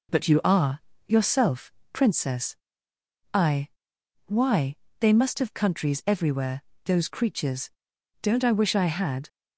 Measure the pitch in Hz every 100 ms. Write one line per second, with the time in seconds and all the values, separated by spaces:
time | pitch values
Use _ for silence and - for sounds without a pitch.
0 | _ 160 - 147 - 190 139 139 - -
1 | - 220 202 - 208 127 - - _ -
2 | 254 - 139 127 - - _ _ _ _
3 | _ _ _ 202 160 143 143 _ _ _
4 | _ _ _ 214 262 196 135 - - _
5 | 214 220 262 - 247 - 208 165 147 143
6 | - 202 156 135 131 131 _ - - 180
7 | 165 - 233 - 139 131 - _ _ _
8 | _ _ 208 240 247 208 214 208 175 160
9 | 135 131 135 _ _